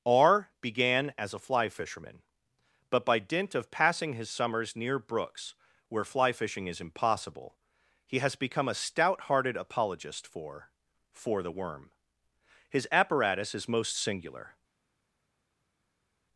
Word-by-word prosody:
R. 140 +12 +7
began 125 +3 +3
as 105 -3 -5
a - - -8
fly - - +1
fisherman, - - -11 0.7
but 125 - +2
by 120 -2 +5
dint 175 - -2
of - - -3
passing 165 -1 +3
his 115 -3 -8
summers 115 -3 -2
near 120 +4 -1
brooks 110 -6 -5 0.4
where - - -2
fly 130 -1 +3
fishing 100 -5 -5
is 85 -1 -7
impossible, 85 -2 -3 0.5
he 130 - 0
has 135 -1 +1
become 135 +1 -1
a - - -1
stout 185 +1 +2
hearted 135 -3 +2
apologist - - -4
for - - -13 0.4
for 100 -3 -3
the 85 -1 -6
worm. 80 -6 -9 0.8
His - - -1
apparatus 100 +1 +4
is 105 -3 -6
most 115 -1 0
singular. 95 -6 -5
120 Hz, 130 wpm, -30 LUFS, 105-135 Hz, 0.8 s, R